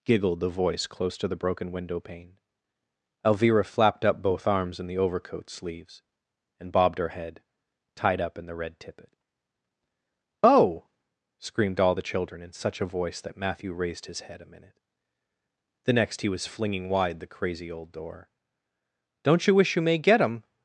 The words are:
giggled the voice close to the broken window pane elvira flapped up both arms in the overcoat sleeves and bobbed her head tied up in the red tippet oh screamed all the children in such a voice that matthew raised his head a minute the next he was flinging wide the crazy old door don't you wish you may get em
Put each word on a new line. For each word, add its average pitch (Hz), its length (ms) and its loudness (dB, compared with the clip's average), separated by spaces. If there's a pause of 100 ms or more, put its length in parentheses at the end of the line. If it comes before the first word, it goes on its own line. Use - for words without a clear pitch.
giggled 98 340 2
the 90 100 0
voice 87 380 0
close - 300 -4
to 101 100 -4
the 90 80 -2
broken 90 360 -4
window 90 280 -6
pane 87 400 -16 (840)
elvira 110 380 4
flapped - 400 2
up 101 180 2
both 92 260 0
arms 92 320 0
in 90 80 -8
the 90 100 -6
overcoat 90 520 -2
sleeves 85 520 -12 (580)
and 90 120 -12
bobbed 90 260 4
her 85 120 -2
head 82 340 -10 (540)
tied 92 260 0
up 85 160 -6
in 85 80 -14
the 85 100 -10
red 82 240 -10
tippet - 320 -20 (1300)
oh 160 420 6 (540)
screamed 98 400 -2
all 92 160 4
the 90 80 -2
children 87 400 -6
in 87 100 -16
such - 280 -6
a 98 60 -2
voice 90 340 -4
that - 160 -12
matthew 95 360 -6
raised 87 340 -6
his - 160 -12
head 85 200 -18
a 85 40 -20
minute 85 320 -20 (1040)
the 127 80 2
next 117 300 2
he 107 60 -2
was 92 180 -4
flinging 98 440 -4
wide 90 300 0
the 85 60 -12
crazy 85 440 -6
old 82 220 -12
door 85 380 -14 (920)
don't 165 240 4
you 196 80 6
wish 196 220 4
you 170 60 0
may 165 160 2
get 190 240 6
em 117 220 -2 (200)